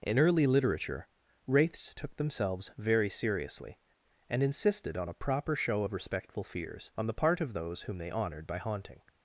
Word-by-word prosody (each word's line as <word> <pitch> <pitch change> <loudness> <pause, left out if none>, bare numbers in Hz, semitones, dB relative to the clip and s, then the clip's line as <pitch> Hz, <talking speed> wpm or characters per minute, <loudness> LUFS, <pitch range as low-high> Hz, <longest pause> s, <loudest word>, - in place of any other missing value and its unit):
In 110 - 0
early 160 0 +7
literature 130 0 +2 0.4
wraiths 145 +5 +3
took 150 0 -9
themselves 100 -11 -2
very 110 -1 +3
seriously, - - -3 0.5
and 120 +3 +1
insisted 200 - +2
on 90 -1 -3
a 85 - -7
proper 145 +3 -1
show 105 -6 +1
of 100 +1 -2
respectful 95 - -5
fears - - -8
on 110 - -1
the 115 - -1
part 160 +7 +3
of 140 -10 -2
those 85 0 -5
whom 100 - -7
they 85 0 -7
honored 85 -8 -4
by 85 +1 -4
haunting. 100 +1 -6
110 Hz, 175 wpm, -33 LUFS, 95-145 Hz, 0.5 s, early